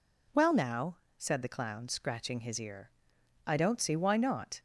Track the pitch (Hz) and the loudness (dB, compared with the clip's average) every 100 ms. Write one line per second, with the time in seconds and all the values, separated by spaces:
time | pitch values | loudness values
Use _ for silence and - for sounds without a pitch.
0 | _ _ _ - 330 285 127 117 156 - | _ _ _ 4 6 6 2 -2 -4 -6
1 | _ _ - 143 127 - 113 107 123 - | _ _ -2 -2 -2 -4 -6 -6 -6 -4
2 | 135 117 - 123 117 113 110 98 104 _ | -2 -4 -4 -4 -4 -6 -6 -10 -16 _
3 | _ _ _ _ - 151 175 240 - 156 | _ _ _ _ -2 2 2 2 0 0
4 | 190 214 262 143 - - | 2 2 2 -2 -6 -12